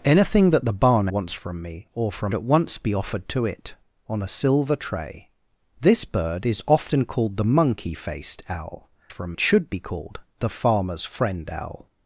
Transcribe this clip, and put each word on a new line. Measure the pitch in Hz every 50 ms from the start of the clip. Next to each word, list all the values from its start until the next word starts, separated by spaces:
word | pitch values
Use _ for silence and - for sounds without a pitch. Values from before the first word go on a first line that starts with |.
| -
Anything | 143 151 190 202 - - 214 190 180
that | 160 135 -
the | 117 104
barn | 95 131 127 123 110 101
wants | 92 95 101 92 85
from | - - - 90 90 85
me, | 85 85 82 85 - _
or | _ 117 117 107
from | - - 107 101 107
at | 92 110
once | 120 143 160 170 - -
be | - - 110 101
offered | 95 92 - - 98 - -
to | - 131 117
it, | 104 - - _ - - _ _ _ _ _ _
on | - 113 104 98
a | -
silver | - - - 135 135 143 143 135 151
tray. | 139 - - - 85 78 - - - - _ _ _ _ _ _ _ _ _ _ _
This | 123 175 226 - -
bird | - - 101 82 82 85 92 101
is | 120 107 - -
often | - 151 143 - - - 139 123
called | - - 127 113 107 98
the | 98 104
Monkey | 110 131 165 165 135 110 - - - 80
Faced | - - - 73 73 71 - - - -
Owl, | - 90 82 78 - - - _ _ _ _ _
from | _ - - - 87
it | 85 -
should | - - - 214 156 _
be | - 90
called | - - 95 82 - - - - _ _ _ _
the | 117 110
Farmer's | - - - 120 110 101 95 90 87 80 -
Friend | - - - 127 104 92 87 76 -
Owl. | 82 78 80 80 80 - - _ _ _ _